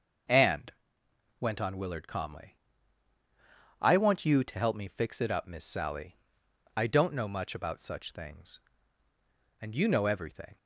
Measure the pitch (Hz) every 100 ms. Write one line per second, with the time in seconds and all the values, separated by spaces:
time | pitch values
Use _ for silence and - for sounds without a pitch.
0 | _ _ - 131 117 76 - _ _ _
1 | _ _ _ _ 120 104 98 95 95 82
2 | - 95 78 76 - _ _ _ _ _
3 | _ _ _ _ _ - - _ 113 180
4 | 208 196 151 143 127 101 113 104 98 -
5 | 117 - 113 90 90 82 - 92 78 73
6 | 82 _ _ _ _ _ _ - 117 147
7 | 170 143 107 98 90 - 82 - - 78
8 | - - 78 78 87 - _ _ _ _
9 | _ _ _ _ _ _ 110 113 220 131
10 | 101 101 80 - - -